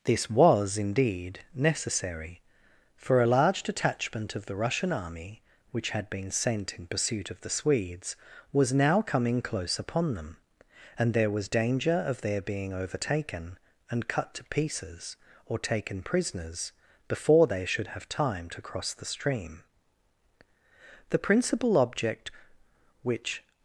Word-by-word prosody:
This 120 -3 +2
was, 110 - +7
indeed, 100 -3 0
necessary, 90 - -1 0.5
for 130 -1 +4
a 120 - +5
large 140 +11 +5
detachment 115 - -2
of 105 -1 -7
the 100 - -8
Russian 120 - 0
army 90 - -8 0.3
which 115 -1 -3
had 105 -2 -4
been 95 0 -7
sent 105 -5 -1
in 85 - -13
pursuit - - -1
of - - -12
the - - -10
Swedes 95 -12 0 0.4
was 135 -2 +4
now 145 +10 +5
coming 125 - +1
close 100 -7 -2
upon 165 -6 -1
them, 80 -3 -12 0.6
and 120 -1 +1
there 110 -2 +4
was 105 -1 -3
danger 125 - +1
of 135 -2 -3
their 105 -2 -2
being 95 0 -5
overtaken 95 - -4 0.3
and 120 -1 -3
cut - - -2
to - - -9
pieces 145 - -4 0.3
or 115 - -3
taken 105 -4 -3
prisoners 95 - -3 0.3
before 160 +1 +6
they 95 -1 -3
should 85 - -1
have - - -11
time 85 0 -2
to - - -11
cross - - -5
the - - -14
stream. 105 - -4 1.5
The - - +3
principal 235 +1 +4
object 120 -3 0 0.7
which - - -3
115 Hz, 140 wpm, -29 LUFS, 95-140 Hz, 1.5 s, was